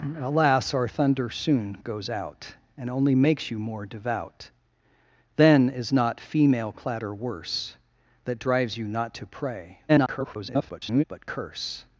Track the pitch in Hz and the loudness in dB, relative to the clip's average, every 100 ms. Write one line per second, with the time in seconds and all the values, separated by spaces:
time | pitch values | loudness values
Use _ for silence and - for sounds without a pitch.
0 | 143 160 131 151 151 131 - 135 120 - | -8 -6 -2 2 4 4 2 -2 -2 0
1 | 139 131 120 - - 135 101 98 - 107 | 2 2 -2 -4 0 2 0 -8 -8 -8
2 | 98 110 82 - - - _ - 123 131 | -6 -6 -6 -10 -20 -20 _ -12 -6 0
3 | 139 131 143 151 - 110 110 107 101 110 | 4 4 4 2 -4 -6 -6 -8 -10 -8
4 | 117 110 82 _ - _ _ _ _ _ | -4 -4 -6 _ -20 _ _ _ _ _
5 | _ _ _ - 156 147 127 127 117 135 | _ _ _ 6 8 8 6 0 0 2
6 | 117 - - 156 143 123 110 - 135 113 | 2 -2 -4 4 4 4 -2 -8 -6 -6
7 | 107 104 123 87 - - - - _ _ | -6 -6 -8 -8 -8 -8 -10 -18 _ _
8 | _ _ - 120 131 127 120 113 107 110 | _ _ -8 -4 0 0 0 -4 -4 -4
9 | 117 - - - 139 107 87 87 - 151 | -6 -8 -16 -8 -8 -8 -14 -20 4 4
10 | 131 - 131 110 98 131 - 82 - 123 | 4 -2 -6 -8 -4 -6 -6 -12 -2 0
11 | 156 87 - - 90 - - - - | 0 -6 -10 -10 -10 -10 -12 -12 -18